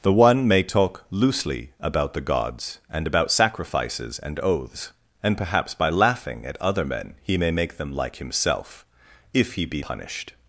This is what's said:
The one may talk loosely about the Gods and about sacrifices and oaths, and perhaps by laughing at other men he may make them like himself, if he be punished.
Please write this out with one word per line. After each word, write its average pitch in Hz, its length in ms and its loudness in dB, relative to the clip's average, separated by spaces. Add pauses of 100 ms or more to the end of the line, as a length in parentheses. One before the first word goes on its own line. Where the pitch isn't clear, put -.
The 98 100 4
one 120 340 8
may 95 160 6
talk 95 480 2
loosely 92 580 -2 (100)
about 73 340 -2
the 73 120 -6
Gods 60 540 -4 (100)
and 80 160 -4
about 80 260 0
sacrifices 64 840 0
and 76 220 -8
oaths, 73 540 -2 (280)
and 104 160 0
perhaps 92 380 -2
by 80 160 0
laughing 90 520 2
at 67 160 -10
other 95 260 0
men 62 360 -8
he 95 160 0
may 85 140 2
make 85 260 -2
them 71 160 -8
like 67 220 -4
himself, - 680 -4 (480)
if 127 220 2
he 90 120 -2
be 73 180 -6
punished. - 500 -10 (180)